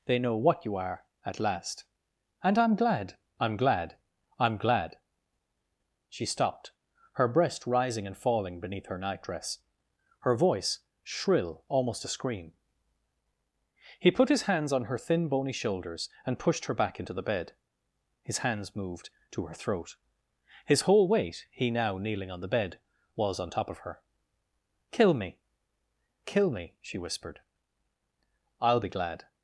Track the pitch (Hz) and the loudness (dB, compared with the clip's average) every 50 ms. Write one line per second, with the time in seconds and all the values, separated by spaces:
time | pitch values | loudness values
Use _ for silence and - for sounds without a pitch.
0 | _ - 127 123 123 120 113 110 120 170 160 - - 110 101 92 92 92 87 - | _ 0 0 2 2 0 0 4 4 2 2 2 -2 -4 -4 -2 -2 -4 -6 -8
1 | _ _ _ _ _ 98 95 - 107 104 95 85 - - - - - _ _ _ | _ _ _ _ _ -8 -4 0 0 0 0 -2 -6 -10 -12 -12 -16 _ _ _
2 | _ _ _ _ _ _ _ _ - 185 202 226 233 226 214 185 233 240 190 113 | _ _ _ _ _ _ _ _ 0 2 4 4 4 4 4 4 4 2 2 0
3 | 98 92 - _ _ _ _ _ 117 113 107 104 127 131 117 90 82 82 - _ | -2 -8 -10 _ _ _ _ _ 0 0 2 2 4 4 4 2 0 -6 -10 _
4 | _ _ _ _ _ _ _ - 123 117 113 101 - 113 123 104 82 85 - _ | _ _ _ _ _ _ _ 0 0 0 0 2 2 2 2 2 0 -4 -10 _
5 | _ _ _ _ _ _ _ _ _ _ _ _ _ _ _ _ _ _ _ _ | _ _ _ _ _ _ _ _ _ _ _ _ _ _ _ _ _ _ _ _
6 | _ _ - - 120 - - - 135 101 - - - - _ _ _ _ _ _ | _ _ -8 -6 -6 -6 0 0 0 -2 -2 -6 -20 -20 _ _ _ _ _ _
7 | _ _ _ - 127 117 120 160 175 147 - - - 123 120 123 127 127 113 113 | _ _ _ 0 0 4 4 4 4 4 0 -6 -2 0 2 2 2 0 -2 -4
8 | 98 98 92 - - 127 117 110 98 90 90 87 87 95 98 98 - - 98 90 | -6 -6 -8 -2 0 0 2 2 0 -4 -6 -8 -8 -6 -8 -8 -6 -6 -8 -4
9 | 95 98 95 - - - 90 82 - - - - _ _ _ _ _ _ _ _ | -4 -4 -6 -6 -6 -8 -8 -6 -6 -8 -10 -10 _ _ _ _ _ _ _ _
10 | _ _ _ _ - 131 120 113 165 185 139 98 - - - - _ _ _ _ | _ _ _ _ 0 0 2 4 2 2 2 0 -2 -4 -6 -6 _ _ _ _
11 | _ - - - - 196 185 143 92 85 78 - _ _ - 135 127 120 107 - | _ -12 -10 -4 0 2 2 2 2 -2 -6 -12 _ _ 0 0 0 0 -4 -6
12 | - - - - - 131 117 95 82 80 _ _ _ _ _ _ _ _ _ _ | -8 -8 -8 -6 -4 -6 -6 -6 -10 -14 _ _ _ _ _ _ _ _ _ _
13 | _ _ _ _ _ _ _ _ _ _ _ _ _ _ _ _ - - - _ | _ _ _ _ _ _ _ _ _ _ _ _ _ _ _ _ -20 -20 -20 _
14 | - 180 175 - 262 - 294 247 - - 190 160 151 143 139 131 120 98 131 113 | 4 4 6 6 4 4 4 2 2 0 0 0 2 2 0 0 0 0 -4 -6
15 | - - 170 170 170 147 139 135 135 135 120 - - 113 98 92 87 87 82 85 | 0 2 2 2 2 2 0 0 0 -2 -6 -4 -2 -2 -2 -2 -4 -8 -8 -8
16 | - - - - - 131 127 - - 175 160 - - - 120 - 110 92 - - | -10 -10 -12 -10 -4 -4 -4 0 0 0 0 0 -4 -4 -2 0 -2 -2 -2 -8
17 | 90 - 92 95 - 117 107 90 82 - _ _ _ _ _ _ _ _ _ _ | -8 -6 -6 -6 -4 -2 -4 -4 -4 -8 _ _ _ _ _ _ _ _ _ _
18 | _ _ _ _ _ - - - - 127 113 107 98 - _ 104 98 92 87 82 | _ _ _ _ _ -8 -6 -2 -2 -2 -2 -2 -6 -8 _ -6 -6 -6 -6 -8
19 | - - _ _ _ _ - - 90 80 80 - - - 104 85 82 - - _ | -12 -20 _ _ _ _ -6 -6 -6 -6 -10 -6 -4 -2 -2 -2 -4 -10 -18 _
20 | _ _ _ _ _ _ _ _ _ _ - - _ - 147 - - - 196 214 | _ _ _ _ _ _ _ _ _ _ -20 -20 _ 2 2 4 6 6 6 6
21 | 196 175 220 214 107 85 - - - _ _ - 131 120 117 117 117 107 98 95 | 6 6 2 0 0 -2 -6 -12 -18 _ _ -2 0 0 2 0 0 0 -2 -2
22 | 98 110 107 98 95 92 92 87 92 95 127 120 104 90 - - _ _ _ _ | -4 -4 -4 -4 -6 -8 -8 -8 -4 -2 0 0 0 -2 -6 -14 _ _ _ _
23 | _ _ _ - 107 101 92 - 90 85 - 113 107 - 87 - - 90 82 - | _ _ _ -2 0 0 0 -2 -6 -4 -4 -4 -4 -4 -8 -10 -10 -12 -12 -12
24 | _ _ _ _ _ _ _ _ _ _ _ _ _ _ _ _ _ _ - - | _ _ _ _ _ _ _ _ _ _ _ _ _ _ _ _ _ _ 4 6
25 | 226 190 160 120 98 87 - _ _ _ _ _ _ _ _ _ _ _ _ _ | 6 6 6 4 -2 -6 -8 _ _ _ _ _ _ _ _ _ _ _ _ _
26 | _ _ _ _ _ - - 202 202 180 117 92 85 80 _ _ - - - 98 | _ _ _ _ _ -2 0 2 2 2 0 -4 -8 -10 _ _ -16 -10 -8 -8
27 | 87 82 - - - 90 - - _ _ _ _ _ _ _ _ _ _ _ _ | -6 -6 -8 -8 -10 -14 -14 -14 _ _ _ _ _ _ _ _ _ _ _ _
28 | _ _ _ _ _ _ _ _ _ _ _ _ 117 117 120 120 117 113 - 98 | _ _ _ _ _ _ _ _ _ _ _ _ 4 4 4 4 2 -2 -2 -4
29 | 87 85 82 80 - _ _ _ | -4 -4 -4 -10 -14 _ _ _